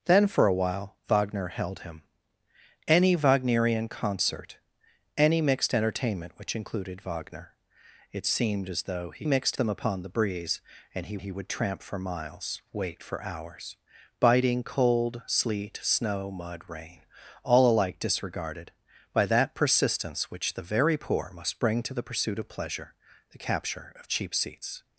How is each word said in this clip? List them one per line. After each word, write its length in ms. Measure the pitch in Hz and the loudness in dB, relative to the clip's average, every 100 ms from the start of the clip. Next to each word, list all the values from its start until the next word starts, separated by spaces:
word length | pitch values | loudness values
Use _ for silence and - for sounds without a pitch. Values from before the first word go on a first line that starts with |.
Then 220 | - 190 202 | 6 6 6
for 200 | - 107 | 4 4
a 60 | |
while 440 | 92 90 95 98 _ - | 4 0 -2 -8 _ 2
Wagner 420 | 107 104 104 90 | 2 2 -2 -4
held 300 | - 90 95 | -4 -6 -6
him. 240 | 90 80 _ _ _ _ _ _ - _ - | -12 -14 _ _ _ _ _ _ -20 _ 4
Any 280 | 165 185 | 6 6
Wagnerian 720 | 175 143 135 127 117 117 113 110 | 6 6 6 4 4 4 2 -2
concert, 680 | - 107 95 - - - - _ _ _ _ _ - | -2 -2 0 -2 -4 -12 -20 _ _ _ _ _ 2
any 240 | 151 165 | 4 4
mixed 320 | 151 131 - | 2 2 2
entertainment 600 | 117 110 - 120 95 85 - | 2 2 0 -2 -2 -6 -10
which 180 | - | -8
included 460 | 110 104 107 95 92 | -6 -4 -6 -6 -8
Wagner 480 | 95 82 78 78 87 _ _ _ - - _ | -6 -6 -6 -14 -14 _ _ _ -20 -20 _
it 140 | 101 | -6
seemed 440 | - - 117 101 95 | -2 0 0 0 -2
as 120 | 90 | -6
though 280 | - 90 87 | -4 -6 -6
he 140 | - | -6
mixed 320 | 165 135 - - | 0 2 0 0
them 120 | 113 | 0
upon 320 | 104 117 95 | 0 0 -2
the 80 | 90 | -2
breeze 500 | - 107 90 82 - - - _ | 0 2 0 -4 -6 -8 -20 _
and 100 | 92 | -8
he 140 | 87 104 | -6 -6
he 140 | 98 | -6
would 160 | 92 92 | -6 -6
tramp 340 | - 107 98 | -2 -2 -2
for 160 | - 95 | -6 -6
miles, 600 | 92 87 76 87 - - _ | -4 -4 -6 -10 -10 -10 _
wait 320 | 107 92 - | -6 -6 -6
for 180 | - - | -8 -8
hours; 540 | 98 82 82 - - - _ - - _ | -6 -8 -10 -12 -16 -16 _ -20 -20 _
biting 420 | 120 127 127 123 | 6 6 2 0
cold, 580 | 120 - 123 120 120 120 - | -2 2 2 4 0 -6 -4
sleet, 540 | - 117 104 101 - | -2 0 -2 -4 -8
snow, 480 | - - 113 101 98 | -4 -2 -2 -2 -4
mud, 320 | 95 87 85 80 | -8 -8 -10 -10
rain, 320 | 80 82 85 _ - - - | -12 -12 -20 _ -20 -20 -14
all 260 | 135 123 127 | 4 8 8
alike 300 | 113 92 - | 6 2 0
disregarded 720 | 101 - 95 92 80 80 82 _ _ - _ | -4 -2 -4 -6 -8 -8 -14 _ _ -20 _
by 120 | 120 | 0
that 300 | 101 113 135 | 4 4 2
persistence 760 | - 143 - 90 - 85 73 - | 0 0 2 0 -2 -6 -8 -8
which 220 | 90 - | -6 -6
the 100 | - | -6
very 340 | 87 107 151 156 | -2 2 2 0
poor 360 | - 87 78 | 0 -2 -2
must 260 | 85 82 - | -8 -10 0
bring 240 | 110 117 | 0 2
to 100 | - | -2
the 100 | 127 | -6
pursuit 360 | - 113 - 101 | -6 -4 -4 -4
of 80 | 107 | -6
pleasure, 480 | - 82 - 78 _ _ - _ | -8 -6 -8 -12 _ _ -20 _
the 80 | - | -12
capture 520 | - 87 - 80 76 - | -2 -2 -2 -10 -12 -20
of 80 | - | -8
cheap 260 | - 95 | -6 -4
seats. 520 | - - 73 - - _ | -4 -6 -8 -14 -14 _